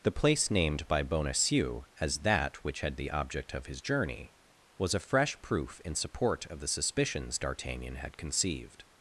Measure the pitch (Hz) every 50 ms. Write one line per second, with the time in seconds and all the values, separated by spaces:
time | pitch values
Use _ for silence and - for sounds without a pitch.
0 | - - - - - 147 151 147 - - 110 95 82 78 76 71 76 - 78 73
1 | 71 65 82 80 76 71 67 - - - 147 139 80 64 58 58 - - - -
2 | 82 76 - - - 104 107 82 69 69 - - - 76 69 - - 76 67 67
3 | 69 69 - 76 71 65 - 73 67 - - 67 65 - 69 64 - - 139 143
4 | 107 143 120 - - - - _ _ _ _ _ _ _ - - 98 87 - 95
5 | - - - 131 143 - - - - - - 85 67 - - - - 90 78 -
6 | - 71 - - 127 113 85 - - - 85 71 73 - - - - - - 135
7 | 143 - - - 65 60 60 - - 67 65 - - 65 62 62 64 64 65 69
8 | 69 78 - - - 73 - - - 95 78 64 60 - - - - _ _ _